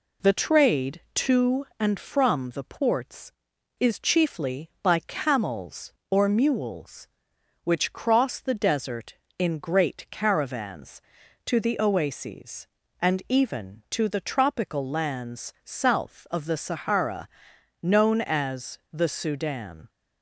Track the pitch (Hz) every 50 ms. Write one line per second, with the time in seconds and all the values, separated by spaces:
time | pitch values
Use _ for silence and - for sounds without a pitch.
0 | _ _ _ _ - 196 190 - - - 320 302 294 240 160 135 131 135 143 -
1 | _ _ _ - - - 254 247 247 247 254 269 277 _ _ _ 220 208 202 -
2 | - - - 277 269 240 170 139 127 127 127 143 135 _ - - 285 247 175 131
3 | 120 _ - - - - _ _ _ _ _ _ _ _ _ _ 247 240 214 -
4 | - - - 330 320 - - - 151 131 127 135 165 _ _ _ - 196 170 180
5 | - - - - - 311 285 254 208 139 120 104 90 80 - - - - _ _
6 | _ _ 190 196 202 202 202 220 269 302 277 190 131 113 95 82 80 - - -
7 | - _ _ _ _ _ _ _ _ _ _ _ _ 170 170 160 - - - -
8 | - 233 220 233 262 254 - - _ - 247 208 - 190 151 139 - 139 120 117
9 | - - - _ _ _ _ - 180 170 165 151 - 165 170 190 180 143 - -
10 | - _ - - 208 220 196 165 143 123 131 117 104 101 90 78 69 - - -
11 | _ _ _ _ - _ _ _ _ - 247 233 190 233 240 - 220 208 196 185
12 | 151 143 127 - - 110 - - - - - - - _ _ _ _ _ _ _
13 | 170 185 185 185 - _ 254 269 269 - - 117 98 190 202 - _ _ - -
14 | 220 208 - 196 _ - - - 262 285 - - 190 _ - 143 135 131 143 160
15 | 160 147 135 127 123 120 120 - - - _ _ _ - - - - 254 220 143
16 | - - _ - - - - 170 143 160 165 147 - - 170 147 - - 208 190
17 | 156 117 98 87 82 - _ - - - - _ _ _ _ _ - 175 202 208
18 | 214 220 220 220 - - 156 147 143 135 131 127 - - - _ _ _ - 151
19 | 170 156 - - - 160 147 135 160 151 139 123 110 92 82 78 80 - _ _
20 | _ _ _ _